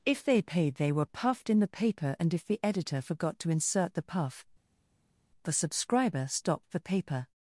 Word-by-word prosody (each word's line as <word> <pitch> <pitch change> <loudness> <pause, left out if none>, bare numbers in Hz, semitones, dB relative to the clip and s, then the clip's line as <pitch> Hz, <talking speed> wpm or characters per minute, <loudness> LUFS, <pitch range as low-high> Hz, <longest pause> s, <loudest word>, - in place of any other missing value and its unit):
If 275 0 +1
they 255 -6 +6
paid, 155 -5 0
they 145 +1 +1
were 150 0 +2
puffed 245 - -2
in 220 -1 +5
the 205 - +4
paper; 190 -12 -1
and 170 0 +1
if 170 -2 -1
the 210 +4 -1
editor 175 -10 -1
forgot 160 +2 -3
to 165 - -1
insert 170 +3 +2
the 165 - -2
puff, 165 -4 -5 1.0
the 160 - -3
subscriber 170 - +2
stopped 155 +3 -1
the 180 - -3
paper! 155 -9 -3
170 Hz, 185 wpm, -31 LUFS, 150-210 Hz, 1.0 s, they